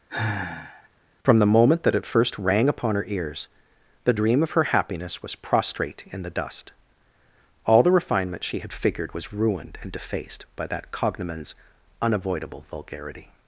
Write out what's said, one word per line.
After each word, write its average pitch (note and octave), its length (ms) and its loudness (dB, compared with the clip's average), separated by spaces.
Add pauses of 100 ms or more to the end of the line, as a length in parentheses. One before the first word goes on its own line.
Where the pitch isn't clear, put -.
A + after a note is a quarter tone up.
(1200)
From A#2 140 8
the G#2+ 80 6
moment A#2 380 6
that A2 100 4
it G2+ 120 0
first - 320 2
rang G#2 300 2
upon A2+ 280 -2
her G2+ 100 0
ears, F2 420 -6 (580)
the B2+ 80 4
dream A2 280 4
of D#3+ 100 -2
her D#3+ 120 2
happiness F2+ 580 -2
was - 140 -10
prostrate - 720 -2
in F#2+ 140 -8
the E2+ 80 -6
dust. - 400 -8 (960)
All A2+ 160 8
the E3+ 80 4
refinement F#2+ 520 0
she - 180 -4
had - 120 -10
figured E2+ 420 -2
was E2+ 200 -8
ruined G2+ 500 -2
and F#2+ 80 -8
defaced - 540 -8 (100)
by E2+ 120 -6
that - 260 -8
cognomen's E2+ 640 -4 (440)
unavoidable F2+ 680 -2
vulgarity. D2+ 600 -12 (160)